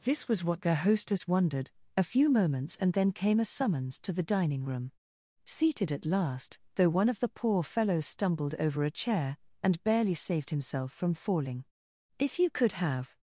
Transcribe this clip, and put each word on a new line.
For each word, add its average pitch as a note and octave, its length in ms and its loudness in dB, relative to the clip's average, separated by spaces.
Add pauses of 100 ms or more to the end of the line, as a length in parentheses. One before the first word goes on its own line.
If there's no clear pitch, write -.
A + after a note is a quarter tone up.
This - 240 0
was F#3 160 0
what E3+ 180 -2
their D#3+ 220 2
hostess G#3 440 2
wondered. E3+ 420 0 (260)
A F#3+ 80 4
few C#4+ 260 2
moments D#3+ 480 2
and F#3 160 0
then G3 180 2
came G#3 280 0
a A3+ 60 0
summons C#3 540 -2
to - 140 -6
the F3+ 100 -2
dining D#3+ 420 0
room. B2+ 260 -4 (540)
Seated C#4+ 460 0
at C#3+ 140 -4
last, D#3 520 -2 (180)
though F3+ 140 4
one F#3 200 2
of A#3+ 100 -4
the A#3+ 80 0
poor G#3+ 340 0
fellows F3+ 460 0
stumbled D#3 480 -2
over D3 280 0
a D3+ 80 0
chair, D3+ 460 -2 (240)
and F#3 220 0
barely A3 320 2
saved D#3+ 340 -2
himself C3+ 420 -4
from - 220 -2
falling. C3+ 520 -4 (520)
If - 220 -2
you F4 100 2
could A#3+ 240 2
have C3+ 420 -4 (200)